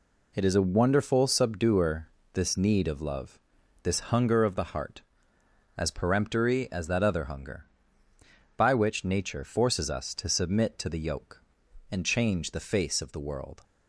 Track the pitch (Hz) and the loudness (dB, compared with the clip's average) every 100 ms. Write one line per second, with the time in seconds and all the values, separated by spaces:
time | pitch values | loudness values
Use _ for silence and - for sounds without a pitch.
0 | _ _ _ - 95 98 92 98 123 139 | _ _ _ 0 4 4 4 4 4 4
1 | - 131 131 - 120 101 117 98 82 80 | 4 2 2 2 0 2 2 4 2 -2
2 | 80 _ _ - 87 - 98 104 82 71 | -8 _ _ -4 -2 0 2 2 0 -2
3 | 76 67 - - _ _ _ _ 87 - | -6 -6 -8 -18 _ _ _ _ -4 -4
4 | - 117 120 113 107 92 87 - - - | 0 0 2 2 2 -2 -6 -6 -8 -12
5 | _ _ _ _ _ _ _ - 87 - | _ _ _ _ _ _ _ -4 -4 -2
6 | 87 98 107 113 117 131 - 87 82 90 | 0 0 2 0 2 0 -2 -6 -2 2
7 | 104 85 69 69 65 - - _ _ _ | 2 0 -6 -10 -12 -14 -16 _ _ _
8 | _ _ - _ _ - 113 131 107 - | _ _ -20 _ _ 2 4 4 2 0
9 | 92 95 92 73 69 - 123 - 71 69 | 0 -2 -2 -10 -6 0 2 0 -2 -4
10 | - - 104 - 85 104 113 - 92 80 | -6 -8 -4 -2 0 2 0 -4 -6 -4
11 | 78 71 _ - _ _ _ - - 95 | -4 -6 _ -20 _ _ _ -20 -8 -4
12 | - 120 113 90 78 80 - 107 78 - | -2 0 0 0 -4 -10 -2 -2 0 -4
13 | 67 76 73 69 69 69 - _ | -6 -8 -6 -8 -10 -16 -20 _